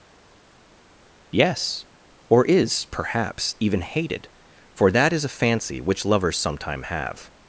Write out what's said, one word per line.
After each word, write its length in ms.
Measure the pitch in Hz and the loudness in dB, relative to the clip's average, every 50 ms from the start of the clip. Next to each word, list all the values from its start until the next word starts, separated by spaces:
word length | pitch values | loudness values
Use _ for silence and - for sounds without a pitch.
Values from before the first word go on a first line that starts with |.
| _ _ _ _ _ _ _ _ _ _ _ _ _ _ _ _ _ _ - - - - _ - - _ | _ _ _ _ _ _ _ _ _ _ _ _ _ _ _ _ _ _ -20 -20 -20 -20 _ -20 -16 _
Yes. 540 | - - 135 - - - - - - - - _ _ _ _ _ - _ - - | 2 2 2 2 2 -4 -6 -8 -8 -10 -14 _ _ _ _ _ -20 _ 0 4
Or 160 | 113 120 127 | 4 4 6
is, 400 | - 175 190 117 - - - - - | 6 4 4 4 2 -2 -6 -6 -6
perhaps, 680 | - - - - - 117 107 95 - - - - - - | -8 -8 -6 -4 -4 -4 -4 -4 -6 -6 -8 -8 -4 -2
even 220 | 110 104 101 95 | 0 0 0 -2
hated? 460 | 87 - - 156 165 156 - - - - _ - _ _ - - - _ _ - | -4 -4 -6 -6 -4 -4 -8 -10 -10 -18 _ -20 _ _ -20 -20 -20 _ _ 2
for 100 | 104 95 | 4 4
that 220 | 95 120 139 160 | 6 4 2 2
is 140 | 170 156 147 | 2 0 -4
a 20 | 131 | -4
fancy 540 | - - 127 117 117 110 - - 67 64 | -2 0 2 2 2 0 -2 -6 -8 -4
which 240 | 65 90 95 - - | 0 -2 -2 0 2
lovers 320 | 98 104 101 92 82 78 - | 2 2 2 2 0 -2 -2
sometime 460 | - 85 73 71 - - 71 67 65 | -4 -4 -4 -4 -6 -8 -8 -8 -6
have. 460 | - 87 78 67 50 50 - - - - _ _ | -6 -6 -6 -6 -6 -8 -12 -18 -20 -20 _ _